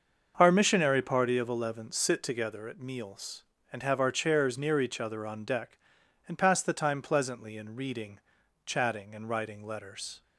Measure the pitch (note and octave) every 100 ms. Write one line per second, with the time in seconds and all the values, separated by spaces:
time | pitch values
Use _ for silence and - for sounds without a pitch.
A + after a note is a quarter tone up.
0 | _ _ _ - F3 F#3 G3+ G3 D3 C3+
1 | B2+ B2+ B2 B2 A#2+ A#2+ A2+ A2+ A2 -
2 | - E3+ - A#2 A2 G#2 A2+ G3+ C3 B2+
3 | G2+ G2+ - - _ _ _ B2 C3 C3
4 | C3 - D#3+ D3+ C3+ A#2+ D3 D3 B2 -
5 | A2+ A2 G#2+ G#2+ A2 B2 A2+ _ _ _
6 | _ _ - E3+ F#3+ F3+ - D#3+ D3+ C#3
7 | - D3 B2+ A#2+ A2 G#2+ G#2+ A2+ C3+ A#2
8 | G#2 G#2 _ _ _ _ - - A#2+ G#2+
9 | G2+ G#2+ A2+ A2+ A2 G#2 G#2 G#2+ G2 G#2
10 | - - _